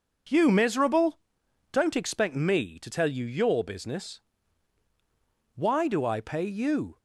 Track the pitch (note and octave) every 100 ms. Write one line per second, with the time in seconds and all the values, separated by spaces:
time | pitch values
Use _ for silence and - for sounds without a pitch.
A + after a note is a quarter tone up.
0 | _ _ - D4 D#4+ F#3+ A#3+ A3+ C#4 D#4+
1 | E4 - _ _ _ _ _ C4 E4 C4+
2 | - - G3+ C3+ D#3+ F#3+ F#2+ D#2+ - E3+
3 | D#3+ B2+ A#2+ C3 A#3 C3+ G#2 F#2+ G#2+ D#3+
4 | - - _ _ _ _ _ _ _ _
5 | _ _ _ _ _ - F3+ C#4 E4 F#3
6 | B2 A2 - D#3 G3 G3 C4 D4 G2+ -